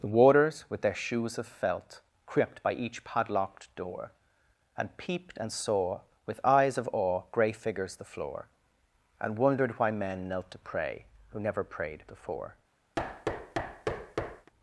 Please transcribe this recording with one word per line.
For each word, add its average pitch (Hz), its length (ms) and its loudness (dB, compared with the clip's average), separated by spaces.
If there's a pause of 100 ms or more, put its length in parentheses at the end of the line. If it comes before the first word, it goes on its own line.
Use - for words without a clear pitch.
The 104 140 -4
warders 143 520 8
with 104 140 -8
their 101 140 2
shoes 117 420 -4
of 120 80 -6
felt - 560 -4 (240)
Crept - 380 0
by 101 100 2
each 117 300 -6
padlocked - 720 -2
door, 90 360 -8 (640)
And 113 220 -6
peeped - 420 -6
and 110 140 -6
saw, 98 500 0 (240)
with 104 200 -8
eyes 135 320 4
of 120 160 -2
awe, 92 300 0 (100)
Gray 110 180 4
figures 98 460 -6
the - 80 -16
floor, - 440 -10 (720)
And 110 180 -2
wondered 131 380 2
why 110 140 4
men 95 380 -4
knelt 92 240 -4
to - 60 -16
pray 67 480 -4 (240)
Who 110 100 -8
never 104 240 -2
prayed 78 420 -8
before. - 520 -10 (2000)